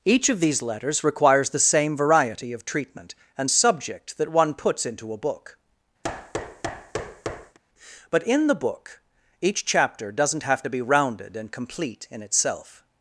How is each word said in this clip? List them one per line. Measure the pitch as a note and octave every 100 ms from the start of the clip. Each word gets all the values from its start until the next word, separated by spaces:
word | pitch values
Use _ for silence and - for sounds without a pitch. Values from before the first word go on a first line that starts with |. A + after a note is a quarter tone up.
Each | - B3 C4+
of | G#3
these | E3 C3
letters | A#2 G#2+ C3+ D3+
requires | D3+ C#3+ D3 C3+ C3
the | C#3+
same | - D#3+ D3+
variety | C#3+ D3 D#3+ B2 G#2 B2
of | A#2
treatment | - D#3 C3 - F2+ - _ -
and | C3+
subject | - A#3+ E3 - F#2 - -
that | D#3+
one | D#3+ D#3
puts | C#3+ G#3+ D#3 B2+
into | A2 A2
a | G#2+
book; | D3 F2 - _ _ _ _ _ - - - - - - - - - - - - - - - _ _ _ - - -
but | E3+ A3+
in | C#4 D4+
the |
book | G3 A#2+ - - - _ _ _ _
each | F3+ G3+ -
chapter | F3+ C3 - G#2
doesn't | G#2+ D3 D3+
have | C3+ C3
to | C3
be | B2+
rounded | A#2+ C#3+ C3+ G2+ F#2+ G#2+
and | A2
complete | - A#2+ - D3 G#2+ -
in | A2
itself. | G#2 - C#3 E2+ - - _ _